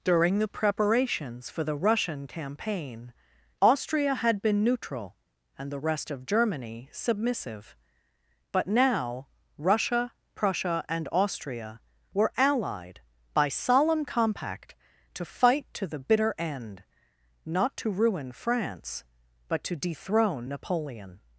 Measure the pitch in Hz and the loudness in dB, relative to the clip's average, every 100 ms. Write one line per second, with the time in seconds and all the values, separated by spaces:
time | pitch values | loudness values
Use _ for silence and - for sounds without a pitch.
0 | - 170 170 202 214 - 208 202 208 233 | 4 4 4 2 -2 0 0 2 2 2
1 | 262 - 135 120 - - 151 147 190 220 | 0 -4 -6 -8 -8 -4 -2 0 2 2
2 | - 143 139 170 143 143 220 196 143 113 | 0 -6 -8 -8 -8 -8 -6 -4 -6 -10
3 | 120 _ _ _ _ _ 208 269 - 302 | -14 _ _ _ _ _ 4 4 0 0
4 | 285 254 233 208 214 208 220 254 - 131 | 0 0 0 2 2 4 2 2 -2 -6
5 | 98 _ _ _ _ - 139 139 156 156 | -8 _ _ _ _ -10 -6 -2 -2 -2
6 | - 135 127 214 233 147 117 113 127 - | -4 -8 0 2 2 0 -6 -10 -12 -4
7 | - 208 233 - 123 107 - - _ _ | -2 0 0 -2 -6 -8 -12 -20 _ _
8 | _ _ _ _ _ 190 - 220 262 196 | _ _ _ _ _ -2 2 2 4 2
9 | 123 123 135 _ _ - 156 214 - 240 | 0 -4 -10 _ _ -2 2 2 2 0
10 | 240 _ _ - 196 190 180 170 - 165 | -2 _ _ -2 0 0 -2 -2 -2 -4
11 | 160 180 202 - 147 120 110 110 _ _ | 0 2 2 -2 -8 -6 -8 -12 _ _
12 | _ 196 220 - 277 277 151 101 90 - | _ 0 0 4 2 2 -2 -4 -8 -16
13 | _ _ _ - 147 - - 247 311 320 | _ _ _ 2 2 0 2 4 4 2
14 | 294 240 226 202 113 95 - - _ _ | 0 0 0 0 -6 -8 -12 -20 _ _
15 | _ - 175 - 247 285 - - 175 143 | _ -10 -10 4 6 6 -4 -6 -6 -6
16 | - 214 220 - 165 139 110 95 - _ | 2 2 2 0 -4 -4 -8 -10 -16 _
17 | _ _ _ _ 160 175 240 - 226 185 | _ _ _ _ -2 0 0 0 -4 2
18 | 226 180 127 - - 240 156 90 - - | 2 0 -6 -6 -2 0 -2 -6 -10 -12
19 | _ _ _ _ _ 160 - 165 175 160 | _ _ _ _ _ -4 -2 -4 -4 -6
20 | - 214 220 135 120 143 - 175 151 117 | 0 2 2 0 -6 -8 -2 -4 -2 -8
21 | 95 95 _ | -12 -14 _